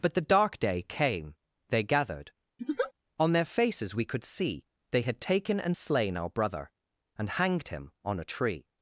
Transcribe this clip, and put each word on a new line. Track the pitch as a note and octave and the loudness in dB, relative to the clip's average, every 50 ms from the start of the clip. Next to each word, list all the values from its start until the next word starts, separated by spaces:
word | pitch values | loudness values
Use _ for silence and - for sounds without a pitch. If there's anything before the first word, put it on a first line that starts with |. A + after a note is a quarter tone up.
But | - E3+ - | 0 2 2
the | F#3 D#3 | 2 4
dark | - G3 G3 G#3+ G3+ - | 6 6 6 6 4 0
day | - - G#2 F2+ F2+ | 0 0 0 0 0
came: | F2 - - - D3+ C3+ G#2+ E2+ D2+ D2+ D2 _ _ _ _ _ _ _ | -4 -6 -2 0 0 0 0 -2 -6 -10 -14 _ _ _ _ _ _ _
they | B2 A2+ G#2+ | 0 0 2
gathered: | - C#3+ C#3+ C#3+ - D#2+ C#2+ D2 - _ _ _ _ _ _ A#3+ - D4 - C5 C#5 _ _ _ _ _ - | 2 2 2 2 0 -6 -10 -10 -16 _ _ _ _ _ _ -6 -4 -2 -2 -2 -4 _ _ _ _ _ 2
On | D#3+ E3 | 2 4
their | E3+ E3+ E3 | 4 4 2
faces | - - - A#3+ A#3+ G3+ - G#2+ F#2+ G2+ | 2 2 2 2 2 2 -2 -4 -2 -2
we | A2+ A2+ | -2 -2
could | - - A#2+ - | -2 -4 -4 -4
see | - - - C#3 A#2+ F2 C2+ _ _ _ _ _ _ | -4 -2 -2 -2 -2 -2 -6 _ _ _ _ _ _
They | - B2 | 0 0
had | G#2+ B2+ A#2+ _ | 0 0 -4 _
taken | - - F#3 G3 G3 - G3+ G3+ | 0 0 0 0 2 0 -2 0
and | - F3 F3 | 0 0 -2
slain | - - - D3+ C3 A2 G2 F2+ | -2 0 2 2 2 2 2 0
our | F2 E2+ E2+ | -2 -4 -4
brother, | _ A#2 A2 G#2+ - D2+ C#2+ - _ _ _ _ _ _ _ _ _ | _ -2 -2 0 -2 -6 -8 -10 _ _ _ _ _ _ _ _ _
And | - G#2+ G2 | -6 -6 -4
hanged | - - F3+ F#3+ F#3 F3 - - | 0 0 0 2 0 -2 -2 -6
him | - C#2+ C#2+ C#2 _ _ _ | -10 -10 -10 -14 _ _ _
on | F#2 G2+ F2 | -4 -4 -4
a | D#2+ | -4
tree. | - - - C3 A2+ F2+ C#2+ - _ _ _ | -6 -4 -2 -2 -2 -2 -4 -10 _ _ _